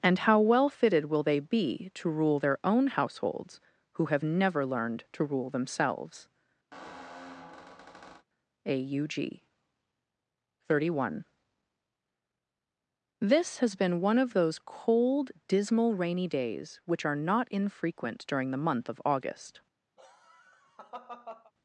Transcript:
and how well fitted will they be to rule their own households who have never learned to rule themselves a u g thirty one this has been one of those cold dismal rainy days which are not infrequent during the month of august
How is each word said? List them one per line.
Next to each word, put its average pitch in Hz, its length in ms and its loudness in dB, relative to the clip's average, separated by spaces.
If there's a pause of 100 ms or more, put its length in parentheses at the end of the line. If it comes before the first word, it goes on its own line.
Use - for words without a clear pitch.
and 185 160 4
how 220 200 6
well 240 300 6
fitted 175 360 2
will 151 180 0
they 147 160 2
be 160 560 -2
to - 140 -4
rule 151 300 2
their 139 240 2
own 233 240 4
households - 720 -4 (340)
who 165 120 0
have 151 200 0
never 165 420 2
learned 117 380 -2 (100)
to 160 100 -2
rule 135 260 -2
themselves 131 800 -4 (2250)
a 135 120 0
u 139 300 -2
g - 360 -6 (1200)
thirty 151 340 2
one 90 240 -4 (1900)
this 277 400 2
has 233 160 0
been 175 260 2
one 208 160 4
of 247 160 0
those 165 320 2
cold 254 680 0 (160)
dismal 226 460 2
rainy 180 340 -2
days 120 580 -4
which 170 200 -2
are 147 120 0
not 190 340 0
infrequent 190 760 -4
during 131 240 -2
the 131 60 -4
month 139 320 -2
of 113 160 -10
august - 560 -4 (2000)